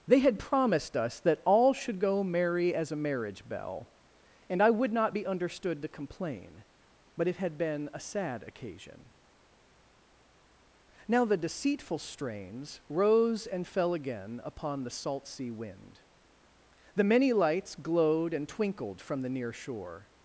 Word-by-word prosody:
They 250 Hz, +3 st, +9 dB
had 265 Hz, -6 st, +4 dB
promised 250 Hz, -, +2 dB
us 115 Hz, +1 st, -2 dB
that 165 Hz, -2 st, +3 dB
all 230 Hz, +9 st, +7 dB
should 245 Hz, -6 st, -5 dB
go 200 Hz, 0 st, +2 dB
merry 175 Hz, -1 st, +2 dB
as 160 Hz, -3 st, -2 dB
a 155 Hz, -, -4 dB
marriage 130 Hz, -10 st, -4 dB
bell, -, -, -8 dB, 0.6 s
and 185 Hz, +2 st, +2 dB
I 215 Hz, -, +9 dB
would 230 Hz, +2 st, +2 dB
not 220 Hz, -3 st, +2 dB
be 205 Hz, -2 st, -3 dB
understood 175 Hz, -4 st, -3 dB
to 155 Hz, -, -5 dB
complain, 145 Hz, -, -10 dB, 0.5 s
but 170 Hz, +1 st, 0 dB
it 180 Hz, -, -1 dB
had 175 Hz, -6 st, -4 dB
been 150 Hz, -3 st, -2 dB
a -, -, -9 dB
sad 205 Hz, -2 st, -5 dB
occasion. -, -, -15 dB, 2.0 s
Now 245 Hz, +2 st, +5 dB
the 205 Hz, -3 st, +3 dB
deceitful 170 Hz, -, -2 dB
strains 120 Hz, -2 st, -9 dB
rose 220 Hz, +5 st, +4 dB
and 180 Hz, -2 st, -5 dB
fell 175 Hz, -2 st, 0 dB
again 120 Hz, -, -7 dB
upon 145 Hz, -3 st, -6 dB
the 120 Hz, -, -7 dB
salt 140 Hz, +1 st, -5 dB
sea 130 Hz, -3 st, -8 dB
wind. 105 Hz, -3 st, -13 dB, 0.9 s
The 210 Hz, -, +5 dB
many 245 Hz, +5 st, +6 dB
lights 190 Hz, -1 st, +2 dB
glowed 165 Hz, 0 st, +2 dB
and 150 Hz, -1 st, -4 dB
twinkled 170 Hz, -, -4 dB
from 145 Hz, -3 st, -5 dB
the 125 Hz, -, -4 dB
near 125 Hz, -3 st, -4 dB
shore. -, -, -10 dB
170 Hz, 150 wpm, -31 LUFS, 145-205 Hz, 2.0 s, They